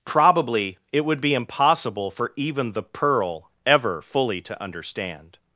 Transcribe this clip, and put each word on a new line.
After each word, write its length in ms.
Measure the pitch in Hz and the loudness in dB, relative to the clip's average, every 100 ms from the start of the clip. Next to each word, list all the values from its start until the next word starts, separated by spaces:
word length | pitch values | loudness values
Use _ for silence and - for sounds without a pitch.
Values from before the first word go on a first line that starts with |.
Probably 720 | - 156 160 170 127 113 98 92 _ | 0 4 6 4 0 -2 -2 -8 _
it 140 | 143 | -2
would 160 | 151 156 | 0 -2
be 120 | 143 | 0
impossible 760 | 135 117 - 143 165 123 101 98 | -2 -4 2 4 4 -2 -6 -8
for 220 | - 117 | -6 -6
even 360 | - 143 139 120 | -4 -4 -4 -4
the 120 | 107 | -6
pearl 680 | - - 143 131 90 82 - _ | -10 -2 0 2 0 -6 -12 _
ever 360 | 127 143 117 82 | 4 4 4 -6
fully 400 | - 139 127 92 | -4 -2 -2 -4
to 200 | - - | -8 -12
understand. 760 | 101 85 - - 95 78 80 _ _ | -10 -12 -12 -8 -8 -10 -18 _ _